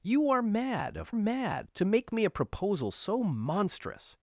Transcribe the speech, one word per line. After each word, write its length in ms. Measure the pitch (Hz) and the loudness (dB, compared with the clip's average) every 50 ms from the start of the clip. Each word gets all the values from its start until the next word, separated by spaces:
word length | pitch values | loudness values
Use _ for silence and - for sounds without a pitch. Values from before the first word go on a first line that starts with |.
| - | 0
"You 280 | 185 247 294 302 285 | 2 4 4 4 4
are 100 | 262 247 | 4 4
mad, 560 | 240 220 202 226 254 269 240 160 147 120 - | 2 2 2 0 0 0 -2 -2 -2 -4 -6
of 160 | - 80 - - | -8 -8 -4 -2
mad, 560 | 226 202 220 240 262 254 208 156 131 - - _ | 0 0 0 0 0 -2 -2 -2 -4 -6 -10 _
to 120 | - 175 | 0 2
make 260 | 190 214 226 - - | 4 4 2 2 0
me 120 | 226 226 214 | 0 0 0
a 60 | 180 | 0
proposal 600 | - - 135 - - - 180 202 202 139 123 101 | 2 0 -4 -4 -2 -4 -2 -2 0 0 -2 -2
so 320 | - - - - 208 254 | -2 -2 -2 -2 0 0
monstrous." 960 | 240 190 135 107 110 139 160 196 202 180 - - - - - - - - - _ _ _ _ | 0 0 -2 -2 -2 -2 0 0 0 0 0 -4 -8 -10 -10 -10 -14 -16 -18 _ _ _ _